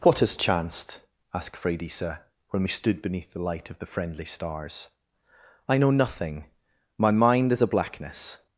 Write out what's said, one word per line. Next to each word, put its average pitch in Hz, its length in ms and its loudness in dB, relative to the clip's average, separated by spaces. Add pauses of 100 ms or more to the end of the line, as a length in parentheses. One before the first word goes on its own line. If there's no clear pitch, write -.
"What 170 140 8
has - 180 4
chanced?" - 640 -2 (300)
asked - 240 -4
Freydisa 82 640 -4 (280)
when 98 140 -2
we 95 80 0
stood - 320 0
beneath 90 320 -6
the 90 100 -6
light 85 260 -6
of - 100 -14
the - 120 -12
friendly 82 320 -6
stars. 78 640 -8 (800)
"I 135 100 4
know 139 140 4
nothing; 87 540 0 (520)
my 110 140 4
mind 123 400 4
is 120 100 2
a 117 60 6
blackness." - 720 -4 (200)